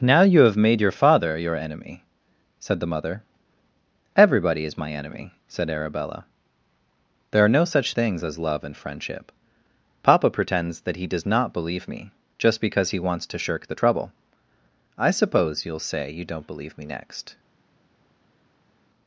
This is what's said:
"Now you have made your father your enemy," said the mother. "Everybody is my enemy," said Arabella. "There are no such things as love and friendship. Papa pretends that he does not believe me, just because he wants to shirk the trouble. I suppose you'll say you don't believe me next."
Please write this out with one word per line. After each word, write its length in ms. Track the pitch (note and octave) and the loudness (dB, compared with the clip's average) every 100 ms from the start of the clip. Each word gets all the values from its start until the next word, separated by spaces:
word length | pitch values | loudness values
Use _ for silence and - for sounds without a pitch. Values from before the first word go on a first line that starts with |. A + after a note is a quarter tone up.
"Now 200 | B2+ D3 | 6 6
you 160 | G3 F3 | 8 8
have 180 | A#2+ G#2 | 8 6
made 240 | A2 A#2 | 4 4
your 100 | G#2 | 2
father 460 | - C#3+ D3+ E2 D#2+ | 4 4 4 2 -2
your 180 | E2+ | -4
enemy," 520 | D#2+ D#2 D#2 - F2 _ _ _ _ _ _ | -4 -6 -10 -14 -18 _ _ _ _ _ _
said 220 | - F2+ | -4 -2
the 80 | F2 | -2
mother. 340 | D#2 D#2+ G2+ _ _ _ _ _ _ _ _ _ | -4 -4 -8 _ _ _ _ _ _ _ _ _
"Everybody 500 | - G3+ A#2+ E2+ D#2 | 6 6 6 2 0
is 100 | D#2 | -4
my 160 | D2+ D2+ | -6 -8
enemy," 400 | D2 C#2 B1 G2 _ _ | -8 -10 -12 -16 _ _
said 220 | - D#2+ | -6 -4
Arabella. 560 | D#2 D#2 D#2+ D2+ - - _ _ _ _ _ _ _ _ _ _ | -4 -6 -6 -8 -10 -16 _ _ _ _ _ _ _ _ _ _
"There 160 | G#2 | 4
are 140 | G#2 C3+ | 4 4
no 60 | |
such 280 | E3+ D3 B2 | 2 0 -2
things 320 | - A#2 F2 | -2 -2 -2
as 160 | D#2+ D#2 | -6 -4
love 240 | D#2+ D2+ | -4 -4
and 140 | D2+ C#2+ | -6 -12
friendship. 560 | - D2 - - - _ _ _ _ _ _ _ | -12 -12 -10 -12 -14 _ _ _ _ _ _ _
Papa 260 | - E3 B2+ | 4 4 4
pretends 520 | - F#2+ F2+ E2+ E2 | 0 -2 -2 -2 -6
that 120 | - | -8
he 140 | F2 F2 | -6 -4
does 180 | E2+ G2 | -4 0
not 260 | A2+ A2 | -2 -2
believe 360 | F2 E2 F2 - | -4 -6 -6 -8
me, 240 | C2 - _ _ _ | -14 -16 _ _ _
just 220 | A2+ - | 0 0
because 300 | G#2+ - F#2+ | -2 -2 -2
he 100 | F#2+ | -2
wants 260 | F2+ F2 - | -2 -4 -8
to 120 | E2+ | -8
shirk 280 | - E2 - | -6 -6 -6
the 80 | |
trouble. 380 | - A#2+ F2+ - _ _ _ _ _ _ _ _ - | 0 2 2 -6 _ _ _ _ _ _ _ _ -2
I 140 | B2+ | -2
suppose 560 | F#3+ G#3+ A2 E2 D2+ F2 | 0 0 2 0 -4 -8
you'll 140 | D#2 | -8
say 320 | - D#2 C#2 | -6 -6 -6
you 120 | D#2+ | -8
don't 220 | E2+ E2 D2+ | -8 -10 -10
believe 320 | D2+ D2+ - | -12 -12 -14
me 60 | |
next." 500 | D2+ C2 - - - - _ _ _ _ _ _ _ _ _ _ _ _ _ _ _ _ | -12 -12 -12 -18 -18 -20 _ _ _ _ _ _ _ _ _ _ _ _ _ _ _ _